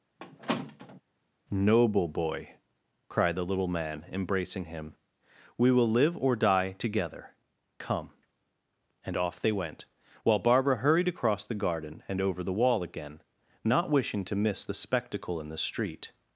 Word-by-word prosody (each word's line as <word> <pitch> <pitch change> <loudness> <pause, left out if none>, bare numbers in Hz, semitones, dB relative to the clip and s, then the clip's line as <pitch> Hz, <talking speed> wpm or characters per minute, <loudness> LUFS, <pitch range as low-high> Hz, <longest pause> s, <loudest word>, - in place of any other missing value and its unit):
"Noble 105 -2 +4
boy!" 80 +1 -4 0.5
cried 85 -1 +2
the 90 -1 -2
little 95 -1 -1
man, 80 -3 -4
embracing 95 -1 -2
him. 80 -2 -10 0.6
"We 125 +2 +5
will 125 -2 +5
live 140 +10 +3
or 130 -2 +2
die 95 -3 +3
together. 105 -5 -4 0.4
Come!" - - -4 1.0
And - - -5
off 90 -1 -1
they 110 - +2
went, 95 - -5 0.4
while 110 -2 +4
Barbara 130 +2 +4
hurried 155 +9 +3
across 110 - 0
the 115 - -5
garden 80 -6 -4
and 95 -1 -3
over 95 -2 -1
the 95 - -3
wall 115 -1 +3
again, 75 -2 -10 0.4
not 130 +11 +2
wishing 120 -9 +1
to 100 - -4
miss 105 -1 0
the - - -5
spectacle 85 -2 -2
in 75 -1 -8
the 80 0 -9
street. - - -3
95 Hz, 145 wpm, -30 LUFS, 85-120 Hz, 1.0 s, We